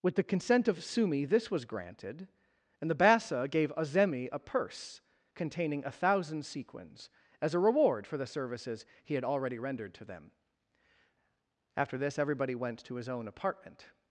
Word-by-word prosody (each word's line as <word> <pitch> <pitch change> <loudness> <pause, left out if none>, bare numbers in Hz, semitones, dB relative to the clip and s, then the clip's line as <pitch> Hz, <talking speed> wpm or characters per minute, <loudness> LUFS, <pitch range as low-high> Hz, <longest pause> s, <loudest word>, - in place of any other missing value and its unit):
With 180 -1 +1
the 195 - +4
consent 235 +6 +3
of 175 -7 +1
Sumi, 155 -10 +1
this 225 +8 +2
was 165 -9 -1
granted, 110 - -10 0.5
and 155 - -3
the 165 - +2
Bassa 215 - +6
gave 150 +1 +2
Azemi 160 -5 +2
a - - -5
purse - - -5 0.3
containing 155 -4 -3
a 140 - -5
thousand 180 -3 +1
sequins, 115 - -12 0.3
as 155 +2 0
a 175 - +3
reward 225 +10 +5
for 150 - -6
the 135 -2 -5
services 120 -2 -7 0.2
he 155 - -6
had 135 -3 -1
already 130 -4 -2
rendered 120 -7 -6
to - - -17
them. - - -16 1.5
After 140 -1 -1
this 145 +1 -2
everybody 140 -3 0
went 120 -1 -6
to 125 - -9
his 120 0 -8
own 120 -3 -6
apartment. 100 - -6
145 Hz, 165 wpm, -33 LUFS, 125-180 Hz, 1.5 s, Bassa